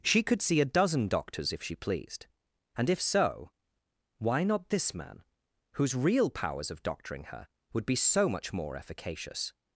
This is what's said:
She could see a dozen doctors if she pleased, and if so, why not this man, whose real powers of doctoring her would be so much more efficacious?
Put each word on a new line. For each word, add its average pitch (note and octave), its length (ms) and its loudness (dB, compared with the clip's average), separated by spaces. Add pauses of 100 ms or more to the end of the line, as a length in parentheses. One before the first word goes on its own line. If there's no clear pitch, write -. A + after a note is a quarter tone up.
She A3 220 4
could A#3 180 2
see E3 180 4
a C#3+ 60 6
dozen D#3+ 420 2
doctors D#2 460 -2
if D2+ 80 -8
she - 140 -6
pleased, - 520 -4 (480)
and B2 140 2
if F3+ 120 2
so, D#2 500 0 (680)
why A#2+ 260 2
not G3+ 260 0
this - 240 0
man, - 300 -10 (500)
whose C3+ 220 0
real F3 340 2
powers D2 420 -6
of D#2+ 120 -10
doctoring D2 420 -6
her - 220 -12 (260)
would A2 120 -2
be C3 100 2
so G3 340 4
much - 240 -4
more D2+ 220 -4
efficacious? - 760 -10 (220)